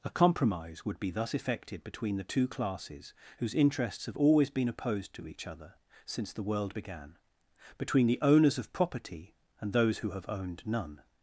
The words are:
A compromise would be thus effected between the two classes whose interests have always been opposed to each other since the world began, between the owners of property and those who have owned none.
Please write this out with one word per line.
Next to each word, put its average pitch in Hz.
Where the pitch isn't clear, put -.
A -
compromise 95
would 98
be 92
thus 110
effected -
between 101
the 95
two 127
classes 95
whose 117
interests 139
have -
always 147
been 127
opposed 107
to 82
each -
other 82
since -
the 107
world 104
began, 82
between 131
the 123
owners 151
of -
property 98
and 104
those 113
who 107
have 92
owned 92
none. 98